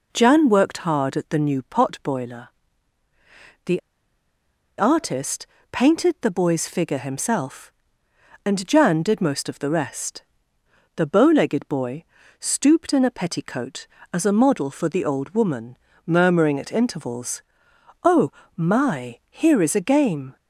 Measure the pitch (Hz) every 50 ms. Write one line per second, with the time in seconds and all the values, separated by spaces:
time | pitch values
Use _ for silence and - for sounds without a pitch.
0 | _ _ _ - 233 240 285 320 311 247 208 196 196 - - - - 170 156 143
1 | 135 135 - 156 - _ 170 151 151 147 139 135 - _ - - 254 - 170 -
2 | _ 147 139 127 123 120 123 120 120 - _ _ _ _ _ _ _ _ _ _
3 | _ _ _ _ _ _ - - - - _ _ _ - 175 185 _ _ _ _
4 | _ _ _ _ _ _ _ _ _ _ _ _ _ _ _ - - 254 320 320
5 | - - 139 127 143 - - - - _ _ _ _ _ - - 240 294 330 -
6 | - 359 320 _ - 226 175 - 180 170 170 156 - - - 185 165 - 151 131
7 | 117 139 135 139 - - 233 190 135 131 - - - _ _ _ _ _ _ _
8 | _ _ _ _ _ _ - _ _ 202 202 185 196 - - 311 302 202 160 160
9 | 160 214 214 - 185 147 139 - - - 127 - - 143 160 170 135 - - -
10 | - - _ - _ _ _ _ _ _ _ _ _ _ _ _ _ _ _ -
11 | 165 147 - 196 254 320 320 269 165 - - 143 - _ 156 135 127 120 127 160
12 | _ _ _ _ _ - _ _ - - - - - 277 320 320 - - - 269
13 | 254 247 _ - 180 160 - 160 - - - 135 120 131 - - - _ _ _
14 | - _ - 175 170 208 202 214 254 277 262 - 143 139 - - 175 160 156 185
15 | 143 151 139 135 139 - - 220 233 185 139 117 113 120 127 _ _ _ _ _
16 | _ - 165 175 180 185 175 170 160 151 143 139 - - - 214 240 240 - 151
17 | - 123 120 120 120 - - - _ _ _ _ _ _ _ _ _ - _ _
18 | - 339 359 302 180 143 _ - _ _ _ - 165 170 202 254 294 262 165 131
19 | 123 123 117 _ _ _ _ - - 330 311 220 165 147 - 208 175 - 269 302
20 | 294 233 165 143 127 131 - _ _